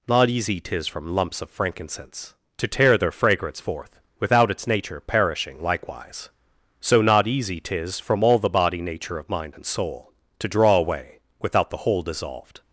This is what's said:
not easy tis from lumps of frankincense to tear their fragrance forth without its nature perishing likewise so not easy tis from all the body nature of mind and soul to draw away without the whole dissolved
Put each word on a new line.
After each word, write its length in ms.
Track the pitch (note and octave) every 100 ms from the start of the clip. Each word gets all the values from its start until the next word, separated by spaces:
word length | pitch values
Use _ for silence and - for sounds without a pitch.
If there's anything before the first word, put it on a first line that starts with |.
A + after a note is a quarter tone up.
| -
not 220 | A#2+ B2
easy 300 | A#2+ A2 F2+
tis 280 | - F2+ D2+
from 280 | D#2 D#2+
lumps 260 | F#2+ E2+ -
of 80 | D#2+
frankincense 840 | - F#2+ - D#2+ - - - - _ _ -
to 100 | A#2
tear 300 | - C3+ G#2+
their 140 | F2+
fragrance 480 | - A2+ F#2+ D#2+ -
forth 400 | - D2+ - _ _ _
without 320 | G#2 A#2+ A2+
its 160 | F#2+ -
nature 320 | G#2+ - D2
perishing 640 | - A2+ F#2 D#2 - C2+
likewise 680 | E2+ F2 - B1 - - - _ _ _ _ _
so 220 | - A#2+
not 260 | G#2+ G#2+ G#2
easy 320 | C3+ G#2+ E2+
tis 400 | - F2+ E2+ -
from 240 | - G#2
all 160 | A2+ A#2+
the 100 | G2+
body 320 | F#2 F2 F2
nature 360 | F2 D#2+ - E2
of 120 | D2+
mind 260 | F2+ D#2
and 100 | -
soul 480 | - - F2 B1+ - _ _ _
to 80 | G#2+
draw 300 | G#2 A2 F#2+
away 420 | E2+ D2+ C2 - _ _
without 300 | - G2+ F2
the 60 | -
whole 260 | - F#2+
dissolved 580 | E2 D#2+ D2+ B1+ _ - _